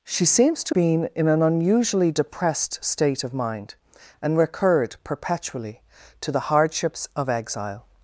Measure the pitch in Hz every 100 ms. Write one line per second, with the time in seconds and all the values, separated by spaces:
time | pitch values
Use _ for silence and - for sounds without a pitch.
0 | - - 175 - 277 330 - 185 170 165
1 | 165 - 160 156 160 165 170 226 233 196
2 | 170 160 - - 175 151 - - - -
3 | 147 135 131 131 117 110 101 - _ _
4 | - _ 147 160 160 - 190 165 117 -
5 | - 147 - 175 - 131 110 107 _ -
6 | - _ - 135 - 151 156 - 165 -
7 | - - 131 117 110 113 104 101 _ _